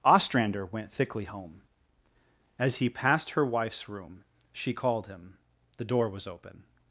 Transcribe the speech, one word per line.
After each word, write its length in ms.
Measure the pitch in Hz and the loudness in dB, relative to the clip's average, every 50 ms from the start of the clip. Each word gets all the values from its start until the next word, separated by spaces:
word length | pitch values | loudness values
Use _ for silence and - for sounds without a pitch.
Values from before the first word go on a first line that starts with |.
| - | 8
Ostrander 600 | 131 165 202 - - - 127 113 107 98 101 98 | 8 8 8 6 4 2 2 2 2 0 -4 -6
went 260 | 92 - 110 107 107 | -6 -6 -8 -8 -8
thickly 340 | - - 135 - - 110 101 | -2 -2 -2 -2 -2 -8 -8
home. 360 | - 107 101 92 80 80 98 _ _ _ _ _ _ _ _ _ _ _ _ _ _ _ _ _ _ _ | -8 -10 -12 -12 -14 -18 -20 _ _ _ _ _ _ _ _ _ _ _ _ _ _ _ _ _ _ _
As 200 | - 123 135 123 | 0 0 0 2
he 120 | - 131 120 | 2 0 0
passed 420 | - - - 131 151 160 - - | 0 2 4 4 4 4 0 -2
her 140 | - - 147 | 0 0 0
wife's 420 | 127 117 117 113 110 - - - | 2 0 -2 -2 -2 -6 -10 -10
room, 320 | - 104 101 92 80 92 98 _ _ _ _ _ _ | -10 -12 -12 -12 -14 -18 -20 _ _ _ _ _ _
she 220 | _ - - 131 117 | _ -6 -4 -4 -4
called 340 | - - 127 117 113 95 | 0 0 0 0 0 -4
him. 280 | 101 98 87 87 92 95 _ _ _ _ _ _ _ - | -8 -14 -16 -16 -20 -20 _ _ _ _ _ _ _ -12
The 80 | - 120 | -10 -4
door 240 | 104 123 123 117 107 | 0 2 2 2 2
was 180 | 95 98 - | -2 -8 -10
open. 360 | 95 90 82 - 95 92 87 - _ _ _ _ _ | -10 -12 -12 -16 -20 -20 -20 -20 _ _ _ _ _